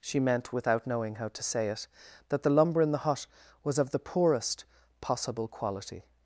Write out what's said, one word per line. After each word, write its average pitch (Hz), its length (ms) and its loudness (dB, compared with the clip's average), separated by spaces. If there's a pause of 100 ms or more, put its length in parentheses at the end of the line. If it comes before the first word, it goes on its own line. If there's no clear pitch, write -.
She - 180 -2
meant, 123 320 2
without 117 360 0
knowing 113 280 -2
how 107 140 -6
to - 140 -10
say 110 260 -2
it, 110 180 -8 (420)
that 143 140 -2
the 151 60 4
lumber 160 320 6
in 156 100 4
the 143 140 -4
hut 147 220 -2 (360)
was 143 140 0
of 135 140 2
the 143 80 0
poorest - 680 0 (340)
possible 117 480 -4
quality. 95 560 -8 (220)